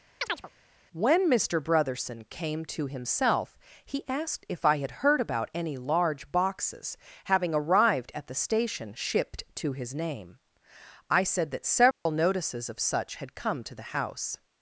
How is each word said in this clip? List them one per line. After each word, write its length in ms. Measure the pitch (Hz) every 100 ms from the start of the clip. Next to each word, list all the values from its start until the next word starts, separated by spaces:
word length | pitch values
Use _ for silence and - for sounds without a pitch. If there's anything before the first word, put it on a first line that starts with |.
| _ _ - 359 - _ _ _ _
"When 360 | 160 175 359 359
Mister 320 | 240 - 165
Brotherson 680 | 151 160 143 127 - 117 110
came 340 | - 160 156
to 240 | 160 - 139
himself 680 | 135 123 - 262 139 95 _ - - -
he 160 | 277 -
asked 360 | 196 320 - -
if 160 | -
I 140 | 156 151
had 280 | 139 - 277
heard 140 | 294
about 320 | 233 123 110
any 220 | 175 165 135
large 560 | 127 165 170 143 -
boxes 640 | 175 190 - - - - - - - -
having 280 | 190 175
arrived 560 | 156 151 190 226 147 -
at 140 | 147 -
the 60 |
station 600 | 135 - 220 233 - 107
shipped 500 | 110 - 202 - - - -
to 180 | 151
his 200 | 135 120
name. 460 | 139 165 127 87 117 _ _ _ - - - _
I 140 | 165
said 280 | 190 - 160
that 140 | 139 -
several 440 | - 247 - 160
notices 600 | 156 170 190 - 120 120
of 100 | 110
such 360 | - 127 98 -
had 200 | 131 -
come 280 | 226 151
to 120 | 110 117
the 160 | 107
house. 460 | 147 127 - - - _ _